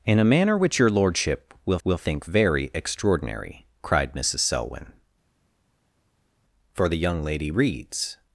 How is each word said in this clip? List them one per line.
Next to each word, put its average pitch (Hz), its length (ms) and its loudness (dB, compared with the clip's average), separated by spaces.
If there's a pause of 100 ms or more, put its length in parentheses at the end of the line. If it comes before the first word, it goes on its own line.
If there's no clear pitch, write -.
"In 107 140 4
a 110 80 6
manner 185 320 4
which 185 220 0
your 120 100 6
Lordship 95 640 0 (100)
will 92 180 0
will 90 140 0
think 76 300 -6
very 85 500 0
extraordinary," 65 920 -4 (160)
cried 69 320 0
Missus - 260 -4
Selwyn, 60 500 -4 (1800)
"for 90 160 2
the 82 80 0
young 85 260 -2
lady 76 280 -4
reads." 92 680 -4 (160)